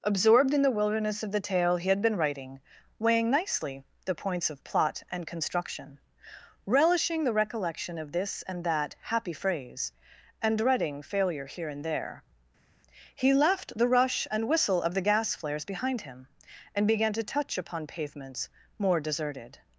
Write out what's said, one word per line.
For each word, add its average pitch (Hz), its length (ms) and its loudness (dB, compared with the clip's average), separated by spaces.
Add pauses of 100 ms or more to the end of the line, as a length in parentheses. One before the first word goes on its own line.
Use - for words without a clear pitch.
Absorbed 220 480 6
in 285 120 4
the 269 100 4
wilderness 214 480 0
of 208 100 -4
the 202 140 -2
tale 175 320 4
he 170 100 -2
had 196 140 4
been 220 140 2
writing, 139 440 -2 (380)
weighing 226 320 2
nicely 165 540 -2 (240)
the 185 80 0
points 180 340 -2
of 147 140 -8
plot - 480 0
and 180 160 -6
construction, 151 720 -6 (680)
relishing 320 580 4
the 254 100 2
recollection 208 680 -2
of 151 120 -6
this 190 360 -2
and 180 160 -6
that 156 360 0
happy 220 340 -4
phrase, 135 580 -4 (500)
and 220 160 2
dreading 190 460 0
failure 180 420 -2
here 160 240 -8
and 143 160 -8
there, 156 380 -4 (920)
he 269 180 4
left 294 420 2
the 233 120 2
rush 247 420 2
and 220 180 0
whistle 202 360 2
of 175 100 -2
the 185 80 0
gas 208 320 0
flares 151 320 -4
behind 247 360 -4
him, 131 260 -14 (480)
and 208 100 2
began 220 280 2
to 226 100 -2
touch - 340 -4
upon 160 300 -6
pavements 139 640 -8 (280)
more 185 220 2
deserted. 143 580 -6 (200)